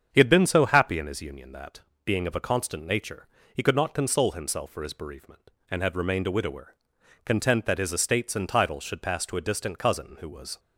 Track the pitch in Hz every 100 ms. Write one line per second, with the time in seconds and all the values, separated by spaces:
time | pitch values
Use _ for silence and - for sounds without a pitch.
0 | _ 131 123 175 185 165 135 147 - 82
1 | 73 71 73 69 65 67 69 - _ _
2 | - 95 90 87 - 123 - 80 80 107
3 | - - - _ _ - 127 131 156 -
4 | 135 - 120 82 71 - 67 - 76 -
5 | 76 69 - - _ _ _ 90 92 87
6 | 90 95 95 98 90 69 64 _ _ _
7 | _ _ - 107 127 117 - 92 92 85
8 | - 120 - 110 92 120 92 73 - 82
9 | 92 87 - 90 85 104 104 85 123 95
10 | - - 92 87 87 - _